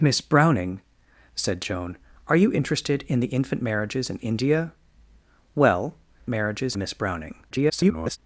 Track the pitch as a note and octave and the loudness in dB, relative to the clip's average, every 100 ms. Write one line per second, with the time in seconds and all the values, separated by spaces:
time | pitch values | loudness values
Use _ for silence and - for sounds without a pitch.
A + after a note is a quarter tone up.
0 | D3+ - - D3 D#3+ A#2+ F2+ F#2+ _ _ | 2 0 4 4 6 4 -2 -8 _ _
1 | _ _ _ - - F#2 - F2+ F2 F#2 | _ _ _ -6 -4 -4 -4 -6 -6 -12
2 | - - - E3 G#3 E3 B2 D3+ - C#3+ | -18 -20 0 4 4 2 -2 -4 -2 -4
3 | - B2 A#2+ B2+ C3 - A#2 G#2+ G#2+ C3 | 0 -2 0 -2 -2 -4 -2 -2 -2 -6
4 | B2 F#2+ A2+ A2 C3+ D#3 E3 _ _ _ | -6 -6 -4 -2 0 0 -2 _ _ _
5 | - - _ _ _ D3 C3 F2+ B2+ - | -20 -20 _ _ _ 4 4 4 -2 -10
6 | _ _ - A2+ G#2+ G#2 C3 G2+ F#2+ - | _ _ -6 -2 -2 -2 -4 -4 -6 -4
7 | G2+ F2 D#2 - _ - C#3+ - F#3 D#3+ | -4 -4 -10 -16 _ 0 0 2 0 2
8 | E3 - | -6 -6